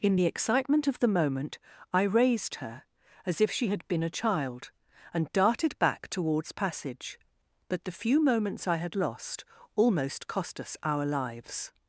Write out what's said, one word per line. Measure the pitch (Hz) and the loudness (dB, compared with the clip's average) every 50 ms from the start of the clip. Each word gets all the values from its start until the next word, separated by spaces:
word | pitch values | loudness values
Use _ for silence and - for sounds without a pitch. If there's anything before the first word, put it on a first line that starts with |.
In | - 202 196 | 4 4 4
the | 180 180 | 4 4
excitement | 170 - - - - 220 269 262 - 285 302 294 | 2 0 -2 -2 2 2 2 2 4 2 2 2
of | 285 247 - | 0 0 2
the | 254 | 2
moment | 226 202 180 160 143 135 135 131 - - - _ - - - - _ | 2 4 4 2 2 2 -2 -4 -6 -8 -14 _ -20 -20 -20 -10 _
I | - 180 202 | 0 2 2
raised | 202 190 226 247 262 240 214 - - - | 4 4 4 4 4 2 0 -2 -8 -8
her | - 139 113 113 131 - _ _ _ _ _ - - - | -8 -10 -10 -10 -12 -16 _ _ _ _ _ -20 -8 -4
as | 185 170 - | -4 2 2
if | 214 208 | 2 2
she | - - 254 | 2 -2 0
had | 190 202 175 - _ | 0 0 -2 -2 _
been | 175 165 | -2 0
a | 160 165 | 0 -2
child, | - - - 226 196 160 139 131 123 123 - - _ _ _ _ _ - - - | -4 -2 -2 0 0 0 -2 -4 -6 -8 -14 -18 _ _ _ _ _ -20 -20 -4
and | - 170 160 - - | -2 -2 -2 0 2
darted | 196 190 220 240 - - 302 - | 4 4 4 4 2 -2 -2 0
back | _ 170 143 - - - | _ 0 0 0 -2 -10
towards | - - 190 165 160 156 156 156 - - | -8 -6 -2 0 0 0 0 -2 -6 -6
passage, | - 208 180 - - - 139 123 _ - - - _ _ _ _ _ _ _ _ _ _ | -4 -4 -4 -4 -6 -8 -8 -10 _ -12 -14 -14 _ _ _ _ _ _ _ _ _ _
but | _ 185 175 _ | _ -4 -4 _
the | 180 | -8
few | 175 - - 220 262 320 311 | -10 -4 0 2 2 4 4
moments | 277 240 226 208 202 180 160 - | 4 2 2 0 -2 -4 -4 -2
I | 180 170 | -2 0
had | 160 170 180 - | 0 -2 -4 -2
lost | 196 180 127 117 - - - - - - _ - - - _ _ | -2 -2 -2 -2 -6 -12 -12 -12 -12 -14 _ -20 -20 -20 _ _
almost | - 220 247 196 160 135 139 - - - | 4 4 4 4 2 0 -2 -4 -8 -12
cost | - - 202 170 - - | -4 -4 -4 -4 -4 -8
us | - 131 - - - - | -10 -10 -10 -12 -6 -2
our | 156 151 147 147 | -2 0 0 0
lives. | 143 147 139 131 120 117 117 117 - - - - - _ _ _ | 0 0 -2 -2 -4 -8 -12 -14 -12 -12 -12 -12 -12 _ _ _